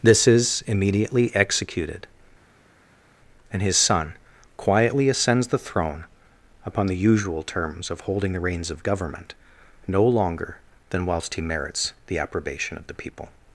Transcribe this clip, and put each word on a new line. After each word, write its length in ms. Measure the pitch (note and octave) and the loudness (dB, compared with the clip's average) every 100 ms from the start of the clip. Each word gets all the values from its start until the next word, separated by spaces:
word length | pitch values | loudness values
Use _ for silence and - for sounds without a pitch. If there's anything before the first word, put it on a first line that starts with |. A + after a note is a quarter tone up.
This 240 | A2+ G#2+ - | 8 6 6
is 360 | A#2 A#2+ - | 4 2 -4
immediately 640 | - G2+ G2 G2+ G#2+ B2 A#2+ | -2 0 2 2 0 0 2
executed, 720 | G2+ G2+ - G2 - D#2 D#2+ - _ - - _ _ _ _ _ _ _ _ _ - _ | 0 0 -2 -4 -6 -6 -10 -18 _ -20 -20 _ _ _ _ _ _ _ _ _ -20 _
and 100 | F#2+ | -2
his 140 | G2 F2+ | 2 2
son 380 | - F2+ D#2 - _ - - - | 4 2 0 -12 _ -20 -20 -2
quietly 520 | - G2+ A#2 C#3 C3+ | 2 4 4 4 2
ascends 400 | C3 - B2 A#2+ | 2 2 2 2
the 100 | C3 | -2
throne 460 | - - D#2+ D#2 E2 - _ _ _ - | -2 -2 -2 -4 -16 -20 _ _ _ -14
upon 220 | - - G2 | -6 -2 -2
the 100 | F2+ | 2
usual 460 | G#2 G#2+ G2 D#2+ | 4 4 2 -6
terms 480 | D#2 F#2 D#2+ D2+ - | -6 -4 -4 -6 -10
of 120 | E2+ | -8
holding 300 | - G2 G2 | -4 -2 -2
the 80 | F2+ | -2
reins 300 | F2+ F2 E2 | -2 -4 -6
of 140 | D2+ | -6
government 500 | - G2 F2 - - - - - - - - | -2 -2 -4 -8 -16 -20 -20 -20 -20 -14 -2
no 160 | F#2+ | 2
longer 540 | A2+ A#2+ F#2 E2 E2 - _ _ _ | 4 4 0 -2 -8 -12 _ _ _
than 160 | F#2 F2+ | -4 0
whilst 280 | E2+ - | -2 -4
he 80 | - | -6
merits 500 | E2 D#2+ C#2+ - - - - | -4 -4 -6 -6 -8 -8 -6
the 120 | E2+ | -6
approbation 600 | D2+ F2 D2 C#2+ - D#2+ | -4 -6 -6 -8 -10 -10
of 80 | - | -14
the 80 | |
people." 360 | - - - - - _ | -14 -14 -14 -18 -20 _